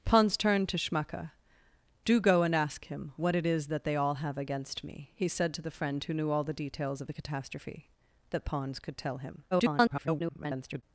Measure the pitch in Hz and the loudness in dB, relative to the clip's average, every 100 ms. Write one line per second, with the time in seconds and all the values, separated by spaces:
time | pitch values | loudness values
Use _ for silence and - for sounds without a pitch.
0 | - 226 214 - 214 202 190 170 - 160 | 8 6 6 4 2 2 2 -2 0 -2
1 | 147 - 160 _ _ _ _ _ _ _ | -2 -8 -10 _ _ _ _ _ _ _
2 | - 233 196 180 170 160 151 - - 143 | 2 4 6 6 4 2 0 -4 -10 -10
3 | 139 143 170 175 165 165 143 151 - 147 | -10 -2 0 2 2 0 0 -2 0 0
4 | 143 139 156 139 139 139 135 - - - | 0 0 -4 -4 -4 -6 -6 -10 -10 -14
5 | 143 - 180 - 170 151 160 - 147 143 | -16 -4 -2 0 -2 -2 -8 -4 -2 -2
6 | - 156 151 151 147 147 143 - 139 139 | -2 -2 0 0 0 -4 -6 -4 -4 -4
7 | 143 - - 143 131 147 - - - _ | -8 -10 -6 -6 -6 -10 -10 -12 -18 _
8 | _ _ _ - - 147 135 131 - 139 | _ _ _ -4 -2 -2 -2 -6 -10 -6
9 | 143 127 139 156 - 180 240 147 233 139 | -6 -6 -8 -12 0 2 4 4 4 4
10 | - 156 165 - 147 131 131 131 _ | 0 0 -2 -4 -4 -4 -4 -10 _